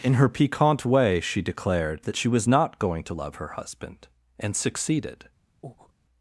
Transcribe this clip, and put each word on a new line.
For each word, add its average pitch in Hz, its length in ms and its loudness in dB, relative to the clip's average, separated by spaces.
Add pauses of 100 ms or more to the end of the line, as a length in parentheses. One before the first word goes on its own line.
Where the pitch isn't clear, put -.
In 135 120 4
her 127 140 6
piquant 147 540 2
way 120 360 4
she 92 240 -4
declared 85 600 -2
that - 140 -6
she - 140 -2
was 113 200 2
not 139 320 2
going 85 260 -2
to - 100 -8
love 73 240 -8
her - 140 -10
husband, - 580 -14 (320)
and 101 160 -4
succeeded. - 720 -4 (960)